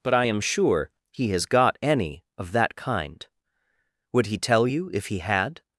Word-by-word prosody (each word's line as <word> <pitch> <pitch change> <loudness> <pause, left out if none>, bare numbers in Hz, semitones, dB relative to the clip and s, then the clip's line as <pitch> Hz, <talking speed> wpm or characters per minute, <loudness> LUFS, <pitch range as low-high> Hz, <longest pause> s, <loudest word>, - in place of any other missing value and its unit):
"But 125 - 0
I 125 0 +5
am 110 -3 0
sure 105 - +1 0.2
he 120 -5 -3
has 90 -2 0
got 125 +4 +4
any, 105 - -1
of 90 -3 -10
that - - +1
kind." - - -6 0.9
"Would 120 -3 +2
he 105 0 -3
tell 115 +4 +3
you 160 +8 -2
if 100 - -4
he 100 - -5
had?" 95 0 -1
110 Hz, 185 wpm, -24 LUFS, 95-125 Hz, 0.9 s, I